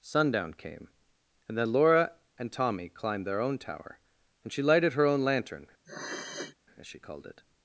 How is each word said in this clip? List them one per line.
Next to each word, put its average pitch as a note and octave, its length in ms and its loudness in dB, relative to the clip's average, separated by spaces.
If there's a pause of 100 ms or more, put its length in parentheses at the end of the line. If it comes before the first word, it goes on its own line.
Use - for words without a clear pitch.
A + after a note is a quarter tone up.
Sundown A2+ 520 2
came. - 340 -14 (580)
And A2 100 -6
then A2+ 140 0
Laura D#3+ 420 6 (260)
and A#2+ 120 -6
Tommy G#2 380 -2
climbed G#2 380 -4
their G2 120 -2
own C3 200 -2
tower, - 400 -12 (440)
and - 100 -10
she C#3 100 -2
lighted D#3+ 300 6
her D3 120 4
own C#3+ 200 4
lantern, A#2 420 -2 (1080)
as - 100 -18
she - 120 -16
called C#2+ 280 -14
it. - 160 -18 (220)